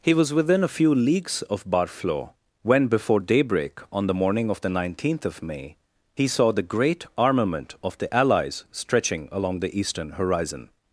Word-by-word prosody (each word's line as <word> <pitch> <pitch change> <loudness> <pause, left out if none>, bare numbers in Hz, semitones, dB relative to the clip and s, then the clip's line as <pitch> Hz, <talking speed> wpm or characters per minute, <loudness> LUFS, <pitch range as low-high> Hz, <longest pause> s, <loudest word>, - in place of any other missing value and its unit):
He 165 -1 +5
was 160 -3 +3
within 175 +4 +4
a - - +4
few 160 -3 +3
leagues 165 +9 +1
of 105 0 -5
Barfleur 90 -1 -2 0.3
when, 130 +4 +5
before 110 -2 +2
daybreak, 90 -6 +1
on 100 0 -2
the 95 - +1
morning 100 +5 +1
of 100 - -3
the 95 - -3
nineteenth 90 - -3
of - - -6
May, 75 -2 -10 0.4
he 135 - +1
saw 115 -3 +3
the - - -1
great 130 - 0
armament 110 - +1
of - - -5
the - - -6
allies - - +2
stretching - - -1
along 95 -1 -3
the 95 +2 -5
eastern 90 -6 -3
horizon. 85 -1 -3
100 Hz, 175 wpm, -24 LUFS, 90-135 Hz, 0.4 s, He